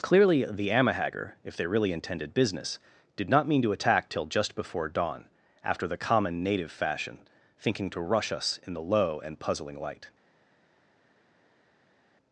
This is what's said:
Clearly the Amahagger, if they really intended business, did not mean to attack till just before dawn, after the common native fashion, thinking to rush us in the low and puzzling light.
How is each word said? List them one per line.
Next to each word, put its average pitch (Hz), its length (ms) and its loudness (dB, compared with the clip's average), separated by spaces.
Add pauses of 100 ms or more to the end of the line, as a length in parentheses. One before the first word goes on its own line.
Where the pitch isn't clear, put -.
Clearly 175 440 6
the 101 240 -4
Amahagger, 92 640 2 (100)
if - 120 -12
they 87 120 -2
really 104 240 2
intended 82 420 -6
business, 104 460 0 (360)
did 101 140 -4
not 139 180 4
mean 147 140 4
to 113 100 2
attack 101 380 2
till 82 160 -2
just 104 300 -2
before 82 340 -6
dawn, 82 360 -2 (380)
after 95 240 -2
the 85 100 -4
common 90 460 0
native 92 280 0
fashion, 71 480 -4 (400)
thinking 101 320 -2
to - 80 -6
rush 101 320 0
us - 320 -6
in 95 100 -10
the 80 80 -6
low 87 380 2
and 78 200 -10
puzzling 76 400 -4
light. 73 300 -10 (2250)